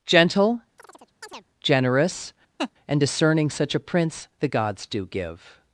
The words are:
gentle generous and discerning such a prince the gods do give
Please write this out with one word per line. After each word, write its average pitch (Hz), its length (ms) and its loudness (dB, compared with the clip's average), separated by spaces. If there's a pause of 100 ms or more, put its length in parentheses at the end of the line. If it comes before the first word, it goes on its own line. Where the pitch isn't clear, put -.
gentle 196 540 4 (1000)
generous 135 720 0 (560)
and 143 120 0
discerning 156 520 2
such - 260 -4
a 139 40 -2
prince - 480 -4 (120)
the 147 80 -2
gods 107 400 -4
do 98 220 -6
give 87 520 -10 (140)